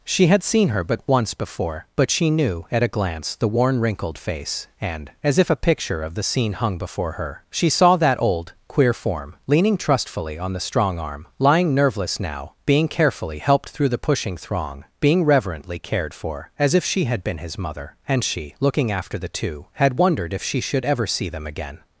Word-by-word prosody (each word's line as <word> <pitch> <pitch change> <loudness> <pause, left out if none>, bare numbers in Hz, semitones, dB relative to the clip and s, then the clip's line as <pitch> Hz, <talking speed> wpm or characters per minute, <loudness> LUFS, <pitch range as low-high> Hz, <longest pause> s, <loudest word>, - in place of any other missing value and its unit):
She 185 - +4
had 200 +2 +5
seen 220 -1 +4
her 105 -7 -1
but 115 +7 -2
once 125 -7 +2
before, 85 -2 -6
but 140 -3 +3
she 165 -3 +3
knew 130 - 0
at 120 0 +2
a - - +4
glance 90 -9 -3
the 115 - 0
worn, 125 +4 +2
wrinkled 105 -9 -2
face; - - -5
and, 75 -4 -6
as 145 -2 +2
if 185 - +5
a 160 +1 0
picture 155 - +1
of 80 +1 -7
the 105 - -4
scene 115 -3 0
hung 95 -2 -2
before - - -5
her, - - -8
she 170 - +2
saw 180 +4 +7
that 145 -7 +3
old, 85 0 -1
queer 130 -4 +3
form, 85 -9 -5
leaning 185 +9 +4
trustfully 95 - -1
on 95 +1 -4
the 90 - -5
strong 95 0 0
arm, 75 0 -8
lying 145 +2 +4
nerveless 130 -10 +1
now, 75 -4 -7
being 150 +3 +4
carefully 145 - 0
helped 140 - +2
through 145 -3 0
the 120 - -1
pushing 130 - -1
throng 75 -4 -6 0.2
being 160 +4 +4
reverently 90 - +1
cared - - -3
for 80 -1 -8
as 145 +3 +3
if 180 - +4
she 190 - +1
had 120 -7 -2
been 85 - -4
his 80 0 -9
mother; 75 -6 -8
and 135 -4 +1
she, 75 -9 -3
looking 140 -4 +1
after 95 -3 -4
the - - -8
two, 75 -1 -6
had 140 -3 +2
wondered 135 - +2
if 95 - -5
she 130 - -1
should 130 0 -1
ever 125 -6 +1
see 95 - -1
them 80 -2 -9
again. 75 - -9
115 Hz, 205 wpm, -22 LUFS, -, 0.2 s, saw